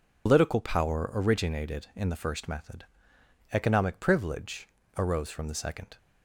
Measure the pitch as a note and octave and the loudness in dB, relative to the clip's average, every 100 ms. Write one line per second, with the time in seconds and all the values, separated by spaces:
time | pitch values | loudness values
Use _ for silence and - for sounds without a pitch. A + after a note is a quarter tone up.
0 | _ _ G#2+ D3 E3 A2+ - - D#2+ D#2+ | _ _ 6 6 6 0 0 0 2 0
1 | - G#2 G2 G#2+ E2+ D2+ D2+ D2 - - | -2 0 2 2 0 -2 -4 -8 -10 -4
2 | G2 E2 E2 D2 - D2+ - - - _ | -4 -2 -4 -6 -6 -10 -10 -18 -18 _
3 | _ _ _ _ _ G#2+ A2+ G#2+ F#2+ - | _ _ _ _ _ 0 2 2 2 -2
4 | - F3+ F2 C#2 F#2 - - _ _ - | 2 2 0 -6 -10 -14 -16 _ _ -4
5 | F2+ E2 D2 - D#2 D2+ D2+ - F#2 - | 0 -2 -4 -8 -6 -6 -8 -10 -16 -20
6 | _ _ | _ _